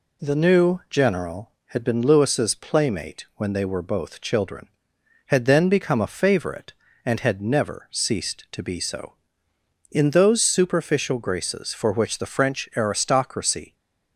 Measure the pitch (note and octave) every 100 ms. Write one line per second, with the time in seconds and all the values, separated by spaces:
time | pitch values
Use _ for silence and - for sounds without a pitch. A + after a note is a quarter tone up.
0 | _ _ C#3+ C#3+ E3+ F3+ F3 F3+ _ C#3+
1 | B2+ F2+ F2 F2+ A2+ _ _ A#2+ A#2 A#2
2 | B2 D3+ C#3 - A2 - - D#3 D3 F#2
3 | D#2 - - _ G#2 G2 G2 F#2 F2 G2+
4 | D2 - - A#2 F#2+ - - _ _ _
5 | _ _ - C#3 A#2+ C#3+ F3+ G3 - B2+
6 | G2+ - G3 F#3+ - C#2 - _ _ _
7 | - A2+ B2 G2 G#2 C#3+ G#2 G1+ - -
8 | - G2+ - - - - F#2+ F2 - -
9 | - _ _ _ _ _ _ _ _ D3+
10 | D3 F3 G3+ A3+ - - F3 E3+ - D3
11 | - B2+ G#2+ F2+ - - - - A2+ A2
12 | G#2+ - - - C3+ C3+ - - G#2+ G2
13 | - C3 B2+ - - - E2 _ _ _
14 | _